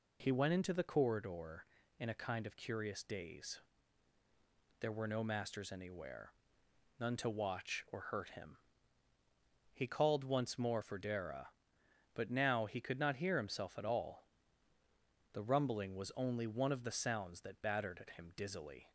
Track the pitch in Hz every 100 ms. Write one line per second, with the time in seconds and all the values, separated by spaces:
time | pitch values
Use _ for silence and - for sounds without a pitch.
0 | _ _ 135 127 147 180 185 180 170 151
1 | 127 110 98 85 80 82 - - _ _
2 | 117 107 - 117 110 - - 113 107 95
3 | - 104 82 76 - - - _ _ _
4 | _ _ _ _ _ _ _ _ 113 107
5 | 110 110 110 107 95 - 95 95 90 87
6 | 69 58 52 _ _ _ _ _ _ -
7 | 120 120 120 107 101 92 - - - 104
8 | - 104 95 - 78 - _ _ _ _
9 | _ _ _ _ _ _ _ - 127 -
10 | 151 151 135 131 120 - 120 113 - 101
11 | 101 104 85 67 65 _ _ _ _ _
12 | _ - 107 127 139 120 107 123 - 135
13 | 147 131 180 170 104 - 95 - 110 117
14 | 82 - - _ _ _ _ _ _ _
15 | _ _ _ - 107 139 139 107 95 95
16 | 98 - 127 120 113 110 135 135 117 -
17 | 123 110 92 87 98 92 107 104 101 85
18 | 95 - 85 - 101 95 76 65 -